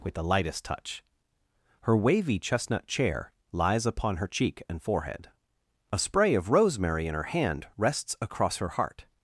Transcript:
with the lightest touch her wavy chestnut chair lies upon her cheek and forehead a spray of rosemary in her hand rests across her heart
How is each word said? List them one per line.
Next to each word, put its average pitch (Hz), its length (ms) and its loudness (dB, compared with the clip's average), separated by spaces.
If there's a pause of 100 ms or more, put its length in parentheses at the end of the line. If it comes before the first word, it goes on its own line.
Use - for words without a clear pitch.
with 92 140 -6
the 82 100 -4
lightest 87 400 0
touch - 400 -8 (760)
her 113 140 4
wavy 135 420 4
chestnut - 500 -2
chair 90 440 -2 (200)
lies 101 340 2
upon 107 320 -2
her 92 100 -2
cheek - 400 -2
and 82 140 -8
forehead 78 480 -4 (640)
a 104 60 -2
spray 196 360 2
of 95 160 0
rosemary 98 580 2
in 78 60 -4
her 78 100 -2
hand 87 440 -2 (100)
rests 117 440 -2
across 104 360 -2
her 90 120 -4
heart - 360 -4 (180)